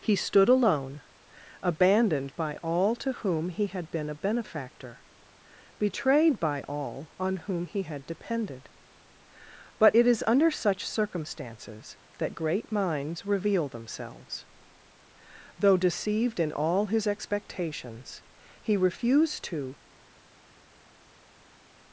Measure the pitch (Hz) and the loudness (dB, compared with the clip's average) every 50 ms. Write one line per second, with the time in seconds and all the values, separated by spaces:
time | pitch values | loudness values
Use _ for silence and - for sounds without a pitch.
0 | - - 208 185 - - - 202 196 202 254 262 254 214 160 143 135 131 139 147 | 2 2 0 2 0 4 4 6 6 8 6 6 6 4 2 2 -2 -6 -10 -12
1 | - - - _ - - - - - - - - - 180 160 - 185 185 196 220 | -16 -20 -20 _ -20 -20 -20 -20 -20 -20 -18 -4 -4 -4 2 4 4 4 6 4
2 | 240 202 160 139 139 135 - - 160 151 147 - - 165 165 175 190 208 240 - | 4 2 2 0 -2 -6 -6 -6 -6 -6 -6 -6 -4 -2 0 2 2 0 0 -2
3 | - 269 247 - - 196 170 156 165 180 165 185 208 196 - 185 165 - - 160 | -4 -6 -6 -2 -2 0 0 0 -2 -4 -2 -4 -4 -2 -2 -6 -6 -4 -6 -4
4 | 151 151 151 147 - 196 220 240 - - - 156 131 127 - - - 120 117 - | -4 -4 -6 -4 -2 -2 -2 -2 -4 -6 -8 -8 -8 -8 -12 -14 -16 -14 -14 -16
5 | - _ _ _ - - _ _ _ - - - - - - _ 208 208 - - | -20 _ _ _ -20 -20 _ _ _ -20 -20 -20 -20 -20 -4 _ -2 -2 -2 0
6 | - 262 277 302 330 330 254 - 196 156 143 139 - - 147 147 143 120 117 127 | 2 2 4 6 4 4 2 2 0 -2 0 -2 -4 -6 -6 -4 -4 -6 -6 -8
7 | 156 - - - 190 190 190 180 - - 185 170 175 - - 202 185 151 156 139 | -12 -12 -8 -6 -4 -4 -4 -4 -4 -4 -4 -4 -4 -4 -4 -6 -6 -4 -8 -10
8 | 135 - 165 - - - 233 233 226 165 135 131 - - - - - _ _ - | -8 -10 -10 -10 -6 -6 -4 -4 -4 -6 -8 -12 -16 -20 -20 -20 -20 _ _ -20
9 | _ - _ _ - - - - - - - - - - - - 220 214 - 233 | _ -20 _ _ -20 -20 -20 -20 -20 -20 -20 -20 -20 -20 0 4 4 6 8 8
10 | 233 247 240 220 - - 240 269 320 330 - - - 214 190 - - - - - | 6 6 4 4 2 2 4 4 4 2 2 2 0 0 0 0 -6 -6 -2 -2
11 | - - - 170 151 - - - 135 117 113 110 - - 107 107 - - - _ | -2 -2 -2 -8 -8 -8 -8 -10 -10 -10 -10 -12 -14 -14 -14 -14 -14 -18 -20 _
12 | - _ - - 165 - - - 160 156 165 220 - - 214 208 196 175 156 143 | -20 _ -8 -6 -6 -6 -4 -4 -2 0 0 -2 -2 -2 -2 -2 0 0 -2 -2
13 | 139 151 170 - - 196 202 190 175 208 202 180 151 139 - 117 117 110 - - | -2 -4 -6 -6 -2 -2 -2 0 2 0 0 2 0 -2 -6 -10 -10 -10 -10 -10
14 | 120 117 120 120 127 - - - - - - - - - - - _ _ _ _ | -10 -10 -12 -16 -12 -12 -12 -12 -12 -16 -20 -20 -20 -20 -20 -20 _ _ _ _
15 | - _ - - - - - - - - - - 202 202 190 180 180 180 - - | -20 _ -20 -20 -20 -20 -20 -20 -20 -20 -4 2 4 4 4 6 4 0 0 0
16 | - 214 208 214 233 247 - - 160 156 - - 151 160 175 196 214 185 208 220 | -4 -2 0 0 0 -2 0 -2 -2 -2 0 -2 -2 0 0 0 0 0 -2 0
17 | 202 208 202 - - - 208 208 - - - - 175 160 151 - - 123 113 113 | 0 -2 -4 -4 -4 -4 -4 -6 -6 -8 -6 -6 -6 -4 -6 -8 -12 -12 -12 -12
18 | 131 - - - - - - - - - - - - - 208 190 185 180 - - | -14 -16 -18 -18 -20 -20 -20 -20 -20 -20 -20 -8 0 0 2 4 4 2 2 0
19 | - 233 262 294 320 302 - - - - 175 151 139 131 143 - - - - - | 0 4 4 4 4 2 -2 -8 -8 -6 -4 -4 -4 -6 -10 -12 -20 -20 -20 -20
20 | - - - - - - - - _ - - - - _ _ - - _ - - | -20 -20 -20 -20 -20 -20 -20 -20 _ -20 -20 -20 -20 _ _ -20 -20 _ -20 -20
21 | _ _ - - - - - - - - - - _ _ _ - - - | _ _ -20 -20 -20 -20 -20 -20 -20 -20 -20 -20 _ _ _ -20 -20 -20